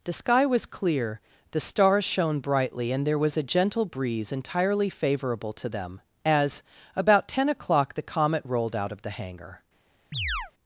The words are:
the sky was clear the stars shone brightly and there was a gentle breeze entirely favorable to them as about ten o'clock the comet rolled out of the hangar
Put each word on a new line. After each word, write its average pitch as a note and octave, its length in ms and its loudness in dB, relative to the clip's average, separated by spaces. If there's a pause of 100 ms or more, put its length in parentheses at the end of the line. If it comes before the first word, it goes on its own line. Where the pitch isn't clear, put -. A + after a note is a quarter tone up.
the F3 100 -6
sky B3+ 320 2
was B3+ 200 0
clear B2+ 560 -2 (300)
the - 80 0
stars G3 440 4
shone D#3 360 0
brightly C3 520 0
and C3+ 140 0
there D3+ 140 2
was D3+ 180 2
a D3+ 60 0
gentle G3 420 0
breeze A#2+ 460 -4
entirely F#3+ 580 0
favorable B2+ 640 -2
to - 160 -8
them F#2+ 320 -8 (240)
as D3 380 2 (320)
about G3 320 4
ten C#4 220 0
o'clock D3+ 440 0
the - 80 -4
comet D3+ 460 0
rolled A#2 320 -2
out G2+ 180 -2
of G2+ 100 -12
the G#2+ 80 -8
hangar F#2 540 -12 (1000)